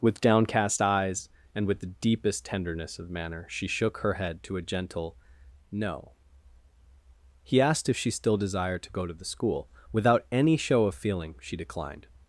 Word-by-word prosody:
With 115 -3 +3
downcast 110 -3 +5
eyes 95 -2 +2 0.2
and 105 -1 -1
with 100 - 0
the 90 - -9
deepest 105 +2 0
tenderness 85 -4 -5
of 85 +1 -12
manner 85 -1 -7
she 95 - -4
shook 110 +3 0
her 105 -2 +1
head 90 -4 -5
to 95 - -6
a 90 - -4
gentle 85 -2 -5 0.5
No. 105 -3 -5 1.3
He 130 - +4
asked 145 0 +4
if 130 - +2
she 120 - 0
still 110 -1 +2
desired 90 -2 -2
to - - -12
go 90 -2 -4
to 85 - -8
the - - -17
school. - - -2 0.2
Without 115 +2 +5
any 150 +6 +6
show 125 -7 +4
of 100 - -1
feeling 90 -7 -4
she - - -8
declined. - - -9
100 Hz, 175 wpm, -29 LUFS, 90-110 Hz, 1.3 s, any